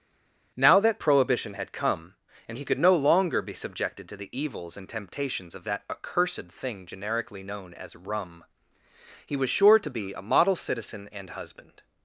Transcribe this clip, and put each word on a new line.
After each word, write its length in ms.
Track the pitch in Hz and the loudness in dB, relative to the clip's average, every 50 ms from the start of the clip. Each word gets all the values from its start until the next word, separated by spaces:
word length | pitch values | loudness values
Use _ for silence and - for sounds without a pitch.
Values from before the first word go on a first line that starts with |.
| _ _ _ _ _ _ _ _ _ _ _ | _ _ _ _ _ _ _ _ _ _ _
Now 240 | - 131 139 165 202 | 4 6 6 6 8
that 200 | 190 226 214 _ | 6 4 2 _
prohibition 540 | - 156 143 139 127 117 127 110 - 113 98 | 2 4 6 6 6 4 2 -2 -2 -8 -8
had 180 | 95 98 - | -8 -8 -8
come 420 | - - 139 135 101 82 80 90 _ _ _ _ _ - _ | -6 -2 -2 -2 -2 -2 -6 -18 _ _ _ _ _ -20 _
and 100 | - 113 | -12 -10
he 80 | 127 143 | -10 -2
could 140 | - 135 123 | -2 0 4
no 160 | 156 185 185 | 4 4 4
longer 460 | 156 135 147 165 185 190 170 131 107 | 6 4 4 4 4 2 2 0 -2
be 120 | 95 101 95 | -2 -4 -8
subjected 520 | - - 104 95 - 104 92 - - 92 | -8 -8 -8 -4 -4 -4 -4 -4 -10 -12
to 120 | 85 104 | -12 -10
the 100 | 95 101 95 - | -10 -10 -8 -6
evils 380 | 131 151 139 113 92 87 85 - | -4 -4 -4 -4 -6 -8 -8 -10
and 140 | 101 95 - | -10 -12 -8
temptations 680 | - 110 101 90 - - 143 131 - - 92 85 82 | -8 -10 -10 -8 -6 -6 -4 -4 -4 -8 -8 -10 -14
of 80 | 92 87 | -10 -4
that 200 | 107 101 - _ - | -4 -4 -4 _ -10
accursed 600 | - _ - - - 180 180 170 - - 90 87 | -10 _ -10 -4 0 0 0 0 -2 -10 -10 -12
thing 360 | - - - 127 110 95 92 | -12 -8 -6 -6 -6 -8 -12
generically 560 | - 98 95 98 107 113 117 113 - 104 98 | -14 -12 -8 -6 -4 -4 -4 -4 -6 -10 -10
known 320 | 95 98 101 104 95 90 87 | -8 -6 -8 -8 -8 -12 -12
as 220 | - 92 87 - | -12 -12 -12 -14
rum, 480 | 90 92 95 107 107 95 87 85 82 - _ _ _ _ _ _ _ _ _ _ _ - - - - _ | -12 -6 -4 -4 -4 -4 -6 -12 -18 -20 _ _ _ _ _ _ _ _ _ _ _ -20 -20 -20 -20 _
he 120 | _ 147 | _ -2
was 120 | 135 135 123 | -2 0 0
sure 300 | - - 196 208 220 214 | 2 6 8 8 8 8
to 100 | - 160 | 6 0
be 220 | 113 113 101 98 | -4 -4 -6 -6
a 100 | 95 - | -8 -8
model 340 | 98 107 127 147 175 190 185 | -2 2 4 4 4 4 2
citizen 540 | - - - 127 117 - - - 101 101 - | 0 -2 -4 -4 -4 -4 -10 -10 -12 -12 -12
and 200 | - 101 98 90 | -12 -12 -12 -10
husband. 520 | - 95 90 85 - - 85 82 _ - _ _ _ _ | -10 -10 -10 -10 -12 -18 -20 -20 _ -20 _ _ _ _